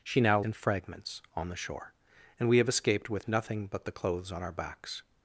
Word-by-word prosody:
She 135 - +3
now 105 -3 +7
in 110 - -1
fragments 100 -4 -3
on 85 +1 -4
the 90 - -8
shore, - - -7 0.5
and 120 - +2
we 120 - +8
have 120 +2 +7
escaped 105 -4 +3
with 100 0 -4
nothing 110 -2 -1
but - - -7
the - - -5
clothes 90 +2 -3
on 90 0 -6
our 90 - -6
backs. - - -7
105 Hz, 215 wpm, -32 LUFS, 90-110 Hz, 0.5 s, we